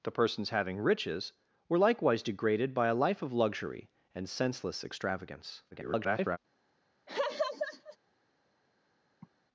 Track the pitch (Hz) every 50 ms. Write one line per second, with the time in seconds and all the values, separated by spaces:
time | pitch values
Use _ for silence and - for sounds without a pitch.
0 | - - - - 117 110 - - 104 - 113 107 98 92 92 101 107 160 214 -
1 | - 95 80 90 - - _ _ _ _ _ _ _ _ 170 175 196 220 240 -
2 | 165 143 117 110 - 117 101 - - 110 107 104 123 139 131 127 117 117 113 120
3 | 139 170 202 - 175 139 123 117 113 107 101 - 104 76 62 - - _ _ _
4 | _ _ _ 90 95 92 - - 127 127 123 - - 90 80 - - - - -
5 | - 98 95 92 95 - 73 71 - - - - _ _ - - - 65 - 113
6 | 101 95 101 - 95 95 87 - _ _ _ _ _ _ _ _ _ _ _ _
7 | _ - - 440 554 - - - - 539 - - 587 - - - _ 622 - _
8 | _ _ _ _ _ _ _ _ _ _ _ _ _ _ _ _ _ _ _ _
9 | _ _ _ _ - _ _ _ _ _